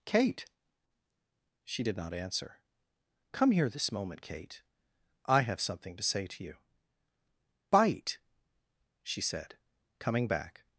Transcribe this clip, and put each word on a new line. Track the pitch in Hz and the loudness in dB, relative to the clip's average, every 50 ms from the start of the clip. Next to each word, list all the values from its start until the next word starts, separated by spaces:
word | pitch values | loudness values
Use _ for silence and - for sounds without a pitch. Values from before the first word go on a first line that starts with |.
| _ | _
"Kate!" | - - 220 262 - - - - - _ _ _ _ _ _ _ _ _ _ _ _ _ _ _ _ _ _ _ _ _ _ _ | 4 4 4 4 4 0 -4 -14 -18 _ _ _ _ _ _ _ _ _ _ _ _ _ _ _ _ _ _ _ _ _ _ _
She | - - - | -10 -6 -2
did | 117 120 98 | -2 -2 -2
not | 92 82 82 87 | -2 -6 -6 -4
answer. | 87 92 92 - - - - - _ _ _ _ _ _ _ _ _ _ _ _ _ _ _ | -6 -4 -4 -6 -6 -8 -8 -14 _ _ _ _ _ _ _ _ _ _ _ _ _ _ _
"Come | - - 269 269 | 0 2 4 4
here | 214 175 156 120 | 6 4 2 2
this | - 147 - - | 0 -4 -6 -4
moment, | 113 104 98 92 82 - | -4 -4 -6 -6 -8 -12
Kate. | - - 80 80 82 _ - - _ _ _ _ _ _ _ _ _ _ _ _ _ | -12 -12 -12 -12 -12 _ -18 -20 _ _ _ _ _ _ _ _ _ _ _ _ _
I | - 131 139 | 4 4 4
have | 127 113 98 - | 4 2 -2 -4
something | - - 92 82 - 92 87 | -4 -6 -6 -8 -10 -14 -10
to | 87 - | -4 -4
say | - - 101 98 | -2 -2 -2 -4
to | 90 - - 98 | -6 -10 -10 -12
you." | 82 76 - _ _ _ _ _ _ _ _ _ _ _ _ _ _ _ _ _ _ _ _ _ _ | -12 -12 -14 _ _ _ _ _ _ _ _ _ _ _ _ _ _ _ _ _ _ _ _ _ _
"Bite!" | - 196 226 208 - - _ - - - _ _ _ _ _ _ _ _ _ _ _ _ _ _ _ _ _ | 6 8 8 6 2 -2 _ -10 -10 -10 _ _ _ _ _ _ _ _ _ _ _ _ _ _ _ _ _
she | - - 101 | -8 -6 -4
said, | - - - 78 80 - - _ _ _ _ _ _ _ _ _ | -4 -4 -4 -6 -8 -10 -18 _ _ _ _ _ _ _ _ _
coming | - 123 113 120 123 | -2 0 0 2 2
back | 107 82 76 73 85 _ - _ _ _ | 2 0 -2 -2 -8 _ -20 _ _ _